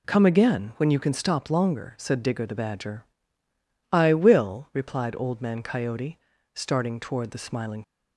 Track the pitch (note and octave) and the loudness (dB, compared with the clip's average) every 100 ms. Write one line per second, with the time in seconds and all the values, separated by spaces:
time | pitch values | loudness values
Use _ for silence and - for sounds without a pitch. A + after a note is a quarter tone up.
0 | - G#3 G3 F3 A#3+ A#2+ G#2 - D3+ C#3 | 2 4 6 6 4 2 -6 0 2 2
1 | C#3+ C3+ - D#3 - D#3+ F#3+ B2+ - - | 0 -2 -2 -2 0 0 0 -2 -8 -16
2 | - C3 A#2+ A#2+ A2 A2 A2 G2+ G#2 G#2+ | -4 -2 -2 -4 -6 -4 -6 -6 -8 -12
3 | _ _ _ _ _ _ _ _ _ F3 | _ _ _ _ _ _ _ _ _ 4
4 | D#3+ D#3 G3 F#3+ G2+ G#2 D3 C3+ C3+ C#3 | 4 6 8 6 4 -8 -8 -8 -6 -4
5 | A#2+ - B2+ A#2 A#2 A2+ A2+ B2+ A#2+ A#2 | -4 -4 -6 -4 -6 -6 -6 -4 -4 -4
6 | C3+ - _ _ _ - - C3+ A#2+ A#2 | -8 -10 _ _ _ -14 -2 -2 -2 -6
7 | - B2+ A2+ - - A#2+ A2 G#2+ A2 _ | -6 -6 -6 -10 -8 -6 -6 -8 -12 _
8 | _ | _